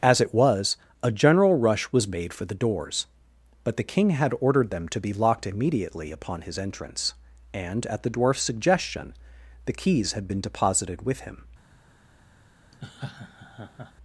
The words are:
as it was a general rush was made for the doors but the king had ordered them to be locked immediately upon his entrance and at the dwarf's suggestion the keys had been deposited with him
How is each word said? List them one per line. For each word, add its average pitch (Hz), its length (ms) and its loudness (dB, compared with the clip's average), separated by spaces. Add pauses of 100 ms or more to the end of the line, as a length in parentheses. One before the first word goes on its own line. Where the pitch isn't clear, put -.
as 127 160 6
it 117 140 2
was 110 440 4 (260)
a 123 80 2
general 170 440 6
rush 110 360 0
was 117 160 2
made 87 260 -6
for - 120 -8
the 95 100 -8
doors 95 500 -4 (580)
but 117 140 -2
the 110 60 -2
king 202 260 2
had 147 320 2
ordered 131 300 4
them 85 180 -6
to 107 120 -4
be 101 120 -4
locked 110 320 2
immediately 98 680 -4
upon 85 300 -10
his 82 160 -10
entrance - 560 -8 (400)
and 98 320 -6
at 107 160 -6
the 123 80 -2
dwarf's 123 320 2
suggestion 113 720 0 (540)
the 123 60 -4
keys 156 400 0
had 98 140 -8
been 98 140 -4
deposited 95 640 -2
with 127 180 -4
him - 280 -16 (2500)